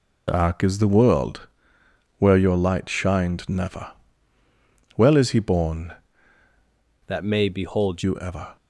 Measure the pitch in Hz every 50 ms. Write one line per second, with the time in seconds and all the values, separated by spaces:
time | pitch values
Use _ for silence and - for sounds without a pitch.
0 | _ _ _ _ _ - - 90 87 87 90 - - 95 95 104 110 101 98 104
1 | 123 120 90 71 62 55 - - - _ _ _ _ _ _ _ _ _ _ _
2 | _ _ _ _ 101 98 95 95 95 95 90 90 90 92 92 90 - - - -
3 | - 95 98 95 90 87 87 82 - - 101 92 92 90 - 82 - - - _
4 | _ _ _ _ _ _ _ _ _ _ _ _ _ _ _ _ _ _ _ -
5 | 107 139 156 143 127 - - 117 104 - 92 87 82 80 80 82 85 85 - -
6 | _ _ _ _ _ _ _ _ _ _ _ _ _ _ _ _ _ _ _ _
7 | _ - 92 87 90 104 104 104 104 98 90 98 92 - - 107 101 95 87 -
8 | - 95 90 - 87 90 85 80 - - - _ _